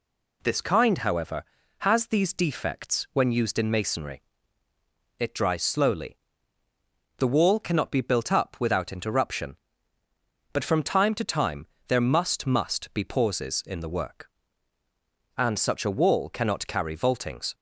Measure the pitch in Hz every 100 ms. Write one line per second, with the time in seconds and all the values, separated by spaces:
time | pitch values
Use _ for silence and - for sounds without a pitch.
0 | _ _ _ _ 120 - - 196 240 156
1 | 110 85 80 78 - _ _ _ 190 226
2 | 226 214 190 - 165 - 87 - - -
3 | - 135 127 120 113 - 110 110 101 -
4 | 73 69 _ _ _ _ _ _ _ _
5 | _ _ 120 - 98 87 - 147 139 90
6 | 67 - _ _ _ _ _ _ _ _
7 | _ _ 127 139 175 214 - 170 - 135
8 | 120 123 - 185 - - 120 101 90 90
9 | 110 120 - - 69 69 _ _ _ _
10 | _ _ _ _ _ 139 - 160 147 190
11 | 208 220 - 160 104 73 80 _ - 123
12 | 120 156 175 - 135 127 - - - -
13 | 95 131 113 - 67 - - 90 82 85
14 | 73 _ - _ _ _ _ _ _ _
15 | _ _ _ - 120 107 - - 107 98
16 | 180 82 73 - 113 101 - 101 80 80
17 | 127 123 - 62 - -